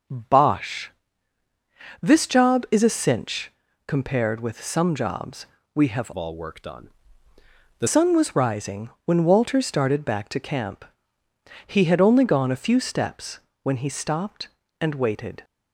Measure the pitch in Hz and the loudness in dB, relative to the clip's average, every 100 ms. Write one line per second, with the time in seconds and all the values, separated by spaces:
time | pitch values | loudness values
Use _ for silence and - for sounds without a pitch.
0 | _ 127 110 135 143 92 - - - _ | _ -14 4 6 6 2 -8 -12 -14 _
1 | _ _ _ _ _ _ _ _ - - | _ _ _ _ _ _ _ _ -20 -6
2 | 170 320 - 254 254 254 - 214 226 - | 4 4 6 4 4 2 2 2 2 2
3 | - 110 - - - _ _ _ - 143 | 0 0 -4 -10 -12 _ _ _ -4 -4
4 | 131 131 110 113 117 - - 160 175 147 | -2 -2 -2 -2 -6 -8 -6 0 0 0
5 | 110 - - - - _ _ - 147 113 | -4 -6 -10 -14 -20 _ _ 0 0 0
6 | 110 95 82 82 80 - - 62 - _ | -6 -8 -8 -8 -12 -12 -16 -16 -20 _
7 | _ - _ _ _ _ _ _ 117 294 | _ -20 _ _ _ _ _ _ 0 2
8 | 349 330 302 147 123 104 104 101 110 _ | 4 2 0 0 -2 -4 -8 -12 -12 _
9 | - 170 165 202 240 269 262 151 135 147 | 0 2 4 4 4 -2 -2 -2 0 0
10 | 143 104 107 139 - 139 101 95 - _ | -2 -6 -6 -10 -6 -6 -6 -10 -20 _
11 | _ _ _ _ _ - - 202 165 175 | _ _ _ _ _ -20 -2 2 4 4
12 | 202 247 262 143 127 127 - 247 - - | 6 6 4 2 0 -2 0 0 0 -4
13 | 113 - - - _ _ 135 127 139 - | -4 -6 -16 -18 _ _ -6 -4 -6 -6
14 | - 156 202 _ - _ _ _ 160 143 | -4 -4 -6 _ -20 _ _ _ -6 -2
15 | 120 104 101 - - _ _ | -2 -2 -10 -14 -20 _ _